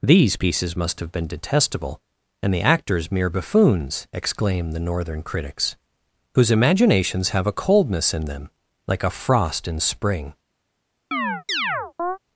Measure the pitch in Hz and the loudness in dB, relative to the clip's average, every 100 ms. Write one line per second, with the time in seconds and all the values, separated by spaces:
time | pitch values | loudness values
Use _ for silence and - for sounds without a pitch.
0 | 117 185 113 - 92 - 90 85 85 - | 6 6 6 2 -2 -2 -4 -4 -4 -4
1 | 85 85 82 80 - 147 - - 69 76 | -6 -6 -6 -8 -2 0 0 -4 -8 -10
2 | _ _ _ _ 104 90 107 165 - 90 | _ _ _ _ -2 2 2 0 0 -2
3 | 82 95 92 90 - 214 190 92 69 - | 0 0 0 -2 0 4 4 4 -2 -8
4 | - 95 - - 101 92 82 82 85 87 | -10 -8 -6 -2 0 0 -2 -2 -2 -2
5 | 82 78 - 92 69 - - - _ _ | -4 -6 -6 -6 -6 -4 -6 -6 _ _
6 | _ _ _ - 113 110 127 185 233 101 | _ _ _ 2 4 4 4 4 4 4
7 | 90 95 92 98 95 - - 202 147 87 | 2 -2 0 0 0 -2 2 4 4 0
8 | - 80 76 71 71 _ _ _ - 98 | -2 -2 -4 -8 -12 _ _ _ -4 -2
9 | 92 - - 123 82 - - 80 - - | -2 -2 2 2 2 -2 -6 -4 -4 -2
10 | 101 92 76 - _ _ _ _ _ _ | -2 -2 -6 -14 _ _ _ _ _ _
11 | _ 1077 988 740 640 - 960 698 349 - | _ -4 -4 -6 -6 -6 -4 -6 -8 -6
12 | 349 381 _ | -6 -6 _